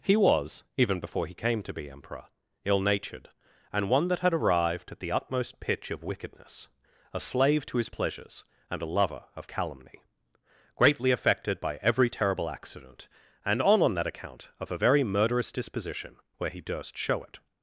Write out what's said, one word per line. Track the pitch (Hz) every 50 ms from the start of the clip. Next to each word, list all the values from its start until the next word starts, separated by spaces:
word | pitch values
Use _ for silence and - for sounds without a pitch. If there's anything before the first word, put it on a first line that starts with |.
He | _ - 202
was, | 220 208 139 87 76 71 78 - - _ _ _
even | - 127 98 95 90
before | - - - 98 85
he | 80 85
came | - - 117 117 110 98
to | - 85
be | 80 73 71
emperor, | 67 71 - - 73 65 - _ _ _ _ _ _ _ _
ill | 98 101 98
natured, | 95 101 104 104 - - - - - - _ _ _ _ _ _ _ _
and | - 104 101 98
one | 120 139 170
that | 180 180 175
had | 180 180 165
arrived | 156 117 101 90 87 85 85 85 90 - -
at | - _
the | - 82
utmost | 87 131 - _ 127 127 120 - - _
pitch | - - 101 - - -
of | 101 76 80
wickedness; | 90 98 - - - - - - - - - - _ _ _ _ _ _ _ _ _ -
a | 92
slave | - - - 127 131 143 151 151 -
to | - -
his | 123 113
pleasures, | - - - 90 82 - - - - - - - _ _ _ _ _
and | 90 80
a | 80 80
lover | 85 98 101 82 71 62 - _ _
of | 80 76
calumny; | - - - 90 82 71 65 64 - - - _ _ _ _ _ _ _ _ _ _ _ _ _ _ _
greatly | - 120 139 147 - 120 127
affected | 127 - - 117 101 - - 107 98 -
by | - 78 76 -
every | - 110 117 - 127 120
terrible | - - 110 98 95 - 85
accident, | 80 71 - - - - - 65 65 64 - - _ _ _ _ _ _ _ _
and | 104 104 120
on | 131 185 214 208
on | 165 127 95
that | 85 82
account | 82 - - - 76 64 - - - _ _
of | 92 -
a | 92
very | 80 104 120 139 147 135
murderous | 104 95 101 107 110 120 123 117 -
disposition | - 131 120 - - 113 87 85 78 - - - - - _ _ _ _
where | 87 80
he | 87 90
durst | 82 - 87 78 73 - - -
show | - - 127 95
it. | - - - - _ _ _ _